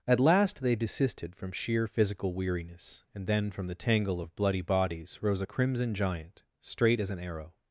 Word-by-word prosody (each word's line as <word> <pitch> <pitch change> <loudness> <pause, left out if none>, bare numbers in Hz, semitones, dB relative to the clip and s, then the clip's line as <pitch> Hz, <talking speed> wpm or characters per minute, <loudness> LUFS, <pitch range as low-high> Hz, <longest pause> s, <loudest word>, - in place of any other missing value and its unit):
At 125 0 +5
last 180 +4 +5
they 125 -2 +3
desisted 110 -6 -2
from 95 0 -8
sheer 115 +4 0
physical 105 -4 0
weariness, 90 -2 -5
and 95 -2 -9
then 105 -1 +1
from 95 -2 -6
the 90 - -6
tangle 100 -5 +1
of 85 0 -9
bloody 100 -2 +1
bodies 90 -3 -1
rose 100 -2 +1
a 95 - -2
crimson 125 0 0
giant, 90 -3 -4 0.2
straight 115 -1 +2
as 100 - -1
an 95 -3 -5
arrow. 85 -1 -9
100 Hz, 185 wpm, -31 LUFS, 90-115 Hz, 0.2 s, At